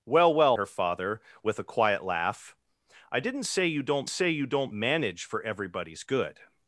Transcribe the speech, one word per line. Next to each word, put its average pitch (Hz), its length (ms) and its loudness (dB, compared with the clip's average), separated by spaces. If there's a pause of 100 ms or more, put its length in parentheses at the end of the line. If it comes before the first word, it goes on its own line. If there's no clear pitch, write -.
"Well, 160 280 6
well, 147 240 6
her 104 120 0
father, 92 540 -2 (220)
with 110 180 0
a 98 40 -8
quiet 104 400 2
laugh, 90 520 -4 (560)
"I 127 80 0
didn't 254 240 -4
say 180 220 0
you 151 160 -2
don't 139 280 -2
say 180 220 0
you 147 160 -2
don't 135 280 -2
manage 113 520 -2
for - 180 -6
everybody's 92 600 -6
good." 110 380 -2 (280)